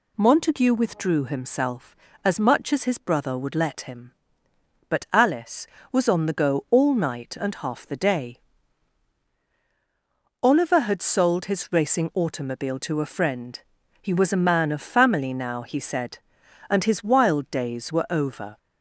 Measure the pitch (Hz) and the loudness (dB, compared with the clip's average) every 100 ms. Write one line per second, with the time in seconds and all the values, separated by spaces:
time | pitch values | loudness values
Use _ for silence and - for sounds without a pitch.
0 | _ - 214 302 320 294 247 226 233 - | _ 0 4 4 2 2 2 2 -2 -2
1 | 185 160 127 139 127 - 127 123 - _ | -2 0 0 -4 -4 -2 -4 -4 -14 _
2 | _ _ 196 180 214 285 - 285 - 247 | _ _ -2 2 2 2 0 -2 -2 -4
3 | - 156 139 127 135 156 160 - - 120 | -2 -2 -2 -6 -4 -2 -4 -4 -14 -14
4 | 123 _ _ _ _ _ _ _ _ 156 | -18 _ _ _ _ _ _ _ _ -6
5 | - 196 226 123 117 - - - - 254 | 0 2 2 0 -10 -12 -12 -18 -2 0
6 | 247 175 160 156 143 139 - 247 285 254 | 2 2 0 0 0 0 4 4 4 2
7 | 151 120 117 - 202 - 135 120 - 135 | 0 -4 -12 -6 -6 -4 -6 -8 -10 -2
8 | 196 175 123 117 _ _ _ _ _ _ | 0 0 -6 -14 _ _ _ _ _ _
9 | _ _ _ _ _ _ _ _ _ _ | _ _ _ _ _ _ _ _ _ _
10 | _ _ _ _ 247 294 349 339 214 202 | _ _ _ _ 4 4 4 2 2 -2
11 | - - 175 175 - 196 - 170 151 - | 0 2 2 2 -2 -6 0 0 0 -2
12 | 165 - 165 - 135 131 135 131 - 151 | -2 -2 -4 -4 -8 -6 -6 -6 -4 -4
13 | 147 - 160 127 123 120 _ _ _ _ | -4 -2 -2 -2 -12 -18 _ _ _ _
14 | - 175 185 185 180 170 156 151 - 240 | -4 0 2 2 2 2 0 -2 0 2
15 | 254 175 131 131 123 123 120 143 - 135 | 4 2 -2 -4 -6 -6 -6 -6 -4 -4
16 | 123 - _ _ _ - - 196 220 214 | -6 -10 _ _ _ -20 -2 0 2 -2
17 | 208 262 233 151 135 135 120 120 - 156 | 2 2 4 0 -2 -4 -4 -6 -4 -4
18 | - 170 139 - 104 107 _ _ | -2 -2 -2 -6 -12 -14 _ _